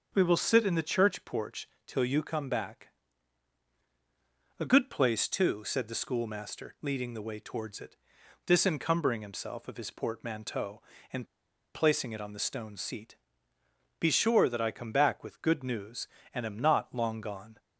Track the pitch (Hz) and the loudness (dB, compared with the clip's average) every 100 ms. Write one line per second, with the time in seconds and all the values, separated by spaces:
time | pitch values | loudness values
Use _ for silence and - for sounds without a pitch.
0 | _ 202 175 170 - 226 220 170 156 - | _ 2 4 4 6 4 4 0 0 2
1 | 196 - - 117 107 - - _ - 139 | 2 2 -4 -4 -4 -8 -14 _ -4 0
2 | 127 143 - 156 139 120 98 - - _ | 2 0 0 -6 -2 -4 -4 -12 -20 _
3 | _ _ _ _ _ _ _ _ _ _ | _ _ _ _ _ _ _ _ _ _
4 | _ _ _ _ _ _ 143 269 - - | _ _ _ _ _ _ 4 4 2 2
5 | 127 113 - - 175 107 107 135 110 113 | 2 4 -2 2 2 2 -2 -4 -4 -8
6 | - 123 113 104 104 - 127 _ 143 135 | -2 -2 -2 -6 -8 -12 -14 _ -6 -4
7 | 123 117 107 107 - 117 110 - - _ | -4 -6 -6 -8 -6 -6 -6 -10 -14 _
8 | _ _ - - - 175 190 151 - 170 | _ _ -20 -16 2 2 4 -2 0 2
9 | 147 113 104 98 107 113 - 117 110 - | 2 0 -6 -10 -8 -8 -8 -8 -10 -4
10 | 120 110 120 107 107 135 104 107 _ - | -4 -4 -6 -6 -6 -6 -6 -8 _ -20
11 | - 131 117 _ _ _ _ - 156 156 | -10 -10 -10 _ _ _ _ 2 2 2
12 | 127 110 104 104 - 123 110 101 - 113 | -4 -8 -8 -6 -6 -6 -8 -10 -8 -8
13 | 110 - _ _ _ _ _ _ _ _ | -12 -20 _ _ _ _ _ _ _ _
14 | 160 - 226 233 147 113 113 - 117 127 | 0 2 4 6 4 4 0 -2 0 4
15 | 143 - 110 _ 160 156 127 113 101 117 | 4 2 -10 _ 0 0 0 -4 -6 -12
16 | - - - 127 113 104 147 127 - 123 | -12 -14 -8 -6 -4 0 4 4 0 -2
17 | 117 110 104 98 110 110 _ | -2 -2 -8 -10 -14 -20 _